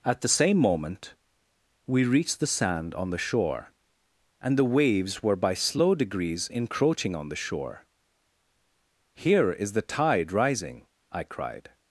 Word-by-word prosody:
At 120 -1 -1
the - - -1
same 155 +11 +5
moment 80 - -1 0.7
we 130 0 +2
reached 140 +6 +2
the 150 - 0
sand 85 - -1
on 90 0 -5
the 90 - -4
shore, - - -2 0.7
and 135 +1 -1
the 135 - +5
waves 110 -8 +2
were 105 -2 +2
by 90 0 0
slow 165 - +3
degrees 90 - -3
encroaching 120 - -1
on 75 -2 -9
the 75 - -8
shore. - - -7 1.3
"Here - - +3
is 100 0 -5
the 110 - +1
tide 140 - 0
rising," 125 +6 -1 0.2
I - - -6
cried. - - -10
110 Hz, 145 wpm, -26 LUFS, 90-140 Hz, 1.3 s, same